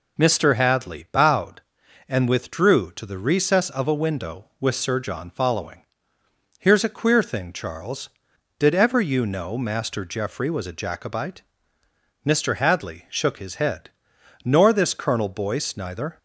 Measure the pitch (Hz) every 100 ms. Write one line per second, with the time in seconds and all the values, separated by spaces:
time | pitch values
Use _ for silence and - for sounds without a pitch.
0 | _ - 156 - 151 117 127 131 95 80
1 | 87 - 151 127 80 - _ _ _ -
2 | _ 131 123 123 - - 196 151 87 -
3 | 104 95 110 185 - 190 175 135 131 147
4 | 160 151 82 87 - _ 135 - - 127
5 | 127 82 87 - 127 110 85 - _ _
6 | _ _ _ _ _ _ 185 202 220 -
7 | 226 240 - 107 87 - 98 80 95 135
8 | - _ _ _ _ _ 147 175 226 247
9 | 175 131 110 95 87 117 113 110 113 -
10 | 87 113 104 - 135 156 90 82 95 87
11 | 110 110 147 - _ _ _ _ _ _
12 | _ _ 131 151 - 110 139 175 92 82
13 | _ - 147 - 95 - 147 85 - _
14 | _ _ _ _ 123 147 208 208 180 -
15 | - 120 104 95 101 127 - - 92 92
16 | 151 -